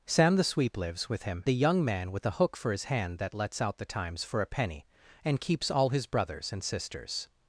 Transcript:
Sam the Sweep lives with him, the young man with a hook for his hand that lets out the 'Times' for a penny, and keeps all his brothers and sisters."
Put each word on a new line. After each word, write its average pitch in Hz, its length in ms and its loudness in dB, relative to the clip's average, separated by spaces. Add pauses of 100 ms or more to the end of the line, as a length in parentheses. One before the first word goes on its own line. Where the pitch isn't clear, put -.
Sam 170 300 6
the 190 80 4
Sweep - 340 0
lives 85 320 -4
with 110 140 -2
him, 90 240 -6
the 135 60 4
young 156 300 4
man 92 280 0
with 98 140 -4
a 104 60 2
hook - 260 2
for 117 160 -2
his 98 140 -2
hand 92 340 -2
that 95 140 -4
lets 107 280 -4
out 104 160 -2
the - 80 -8
'Times' 85 380 -6
for 107 180 -2
a 95 40 2
penny, 85 400 -4 (380)
and 143 160 0
keeps - 320 0
all 135 180 4
his 127 160 0
brothers 82 460 -2
and 98 120 -6
sisters." - 680 -6 (180)